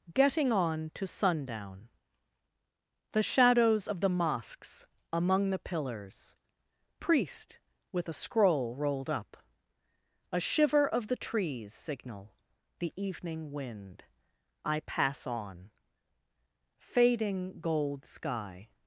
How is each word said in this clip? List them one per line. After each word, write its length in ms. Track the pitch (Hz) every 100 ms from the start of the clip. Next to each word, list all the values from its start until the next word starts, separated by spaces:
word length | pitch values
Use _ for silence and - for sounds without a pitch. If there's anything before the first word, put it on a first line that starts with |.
| -
Getting 380 | 254 269 320 269
on 400 | 214 170 160 156
to 100 | - 190
sundown. 800 | - 196 160 131 110 101 95 107 _ _ _ _ _ _ _ _ _ _ _ _
The 120 | 214
shadows 640 | - - 247 240 233 214
of 160 | 208 190
the 80 | 190
mosques 800 | 180 165 123 - - - - - _ _
among 400 | 170 175 190 196
the 80 | 190
pillars: 760 | - 170 135 110 98 - - - _ _ _ _ _ _
priest 600 | - 311 185 - - - _ _ _
with 180 | 180 170
a 60 |
scroll 640 | 156 - 226 196 151 120 131
rolled 340 | 147 139 135
up. 280 | 135 98 - _ _ _ _ _ _ _ _ _
A 80 | 175
shiver 480 | - - 302 294 294
of 200 | 240 214
the 80 | -
trees, 580 | - 220 175 127 104
signal, 640 | - - 143 127 104 98 _ _ _ _ _
the 140 | 170 -
evening 560 | 196 175 175 160 151
wind. 520 | 143 131 107 98 92 - _ _ _ _ _
I 180 | 147 151
pass 440 | - - 139 139 139
on. 460 | 117 101 90 98 _ _ _ _ _ _ _ _ _ _ _
Fading 840 | - 247 247 233 214 190 185 175
gold 460 | 165 156 147 139 -
sky. 640 | - 151 120 101 90 107 _